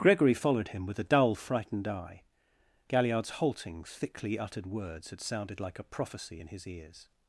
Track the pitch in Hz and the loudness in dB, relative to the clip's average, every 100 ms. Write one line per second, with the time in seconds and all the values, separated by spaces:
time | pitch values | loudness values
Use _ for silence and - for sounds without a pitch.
0 | 180 196 143 117 151 123 104 98 92 101 | 8 8 6 6 4 2 0 -4 -4 -4
1 | 107 143 123 104 - 123 104 104 101 95 | 4 6 6 2 -2 -4 -2 -4 -4 -6
2 | 85 90 _ _ _ _ _ _ _ 127 | -8 -16 _ _ _ _ _ _ _ 2
3 | 123 113 110 - 160 113 - 82 80 - | 4 2 -2 0 0 0 -8 -10 -12 -8
4 | 139 - 110 107 104 110 92 107 92 80 | -8 -6 -4 -4 -4 -8 -6 -6 -6 -10
5 | - 92 - 110 98 98 92 - - - | -12 -12 -6 -6 -6 -6 -8 -8 -12 -6
6 | 135 - - 82 82 98 95 87 78 85 | -6 -8 -12 -12 -12 -12 -12 -12 -14 -20
7 | - _ | -20 _